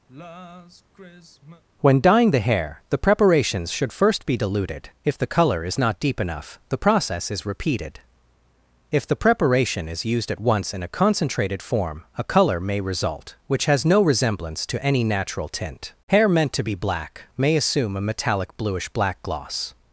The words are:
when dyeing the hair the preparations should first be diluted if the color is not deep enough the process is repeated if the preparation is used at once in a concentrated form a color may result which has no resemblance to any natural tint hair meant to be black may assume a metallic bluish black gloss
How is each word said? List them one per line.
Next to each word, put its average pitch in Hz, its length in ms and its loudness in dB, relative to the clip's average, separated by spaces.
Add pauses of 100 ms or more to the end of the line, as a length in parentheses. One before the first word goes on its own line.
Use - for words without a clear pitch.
(1800)
when 135 200 8
dyeing 208 300 6
the 131 100 4
hair 92 480 0
the 139 100 0
preparations 170 720 4
should 127 220 -4
first 208 320 2
be 127 120 0
diluted 101 520 -4 (160)
if 143 120 0
the - 140 -4
color 104 340 2
is 90 140 -4
not 117 220 0
deep - 180 -2
enough 82 400 -6 (120)
the - 120 -4
process 185 480 0
is 101 140 -6
repeated 98 560 -4 (880)
if 147 160 0
the 143 80 0
preparation 127 720 0
is 82 180 -8
used 113 240 -2
at 104 120 -6
once 107 320 0
in 95 100 -8
a 87 60 -8
concentrated 123 760 -2
form 82 400 -4 (140)
a - 80 -6
color 151 340 2
may 101 220 -2
result 90 560 -4 (100)
which 135 200 -2
has 139 180 2
no 185 160 6
resemblance 110 640 0
to - 180 -6
any 135 200 0
natural 98 420 -2
tint - 460 -10 (160)
hair 214 180 6
meant 160 280 2
to 107 100 -2
be 107 100 -4
black 87 520 -6 (100)
may 143 180 2
assume 123 400 -2
a 98 120 -4
metallic 104 500 -4
bluish 98 320 -4
black 98 340 -4
gloss - 500 -8 (200)